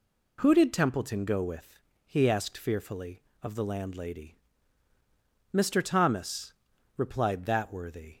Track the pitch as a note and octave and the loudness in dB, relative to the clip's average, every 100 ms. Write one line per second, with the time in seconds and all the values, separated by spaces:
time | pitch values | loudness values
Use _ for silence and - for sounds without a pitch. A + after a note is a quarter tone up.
0 | _ _ _ - C#4 D#4+ D#4 - C#3+ B2+ | _ _ _ 2 6 6 6 4 2 0
1 | - G#2 G2+ G2+ F2+ D#2+ - - _ _ | -4 -4 0 0 0 -6 -14 -20 _ _
2 | _ D3+ B2+ G#2 - - - G#2 - F#2+ | _ 2 4 2 -2 -6 -2 -2 -4 -10
3 | F2+ F#2 _ _ A#2 G#2+ G#2 G2 F#2+ F#2 | -10 -12 _ _ -8 -4 -2 -2 -4 -6
4 | F2 D#2+ D#2 _ _ _ _ _ _ _ | -8 -8 -14 _ _ _ _ _ _ _
5 | _ _ _ _ _ F#3 G3 F#3 F3 F#3 | _ _ _ _ _ 0 2 0 0 2
6 | E3+ G2+ - - - _ _ _ _ - | 4 2 -4 -10 -12 _ _ _ _ -6
7 | B2+ C3 A2+ F#2+ F2+ A2+ G#2+ F#2+ F2 E2 | -4 0 0 0 0 -2 -2 -10 -10 -12
8 | D#2+ D#2 | -16 -18